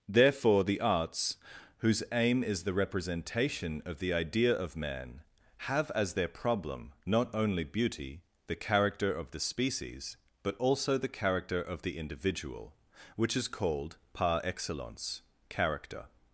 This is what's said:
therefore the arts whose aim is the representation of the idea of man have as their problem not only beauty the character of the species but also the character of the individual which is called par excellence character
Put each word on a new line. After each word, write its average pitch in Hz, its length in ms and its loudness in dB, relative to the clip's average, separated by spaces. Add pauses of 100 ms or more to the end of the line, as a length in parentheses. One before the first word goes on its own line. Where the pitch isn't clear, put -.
therefore 113 540 8
the 101 160 2
arts 90 580 0 (420)
whose 113 220 4 (100)
aim 120 320 4
is 98 200 -2
the 95 100 0
representation 92 1120 -2
of 82 140 -6
the 90 140 0
idea 87 380 2
of 90 240 -2
man 65 460 -6 (480)
have 143 220 0
as 104 240 0
their 87 140 2
problem 76 680 -4 (100)
not 117 320 2
only 101 280 2
beauty 76 580 -4 (240)
the 87 100 -4
character 101 560 2
of 76 200 -6
the 78 80 -8
species 67 760 -4 (260)
but 98 140 -2
also 135 400 2
the 131 120 -2
character 92 540 0
of 87 200 -6
the 85 160 -4
individual 73 760 -4 (420)
which 113 200 0
is 127 120 -2
called 80 500 -2 (160)
par 85 280 2
excellence - 760 -6 (300)
character - 560 -4 (280)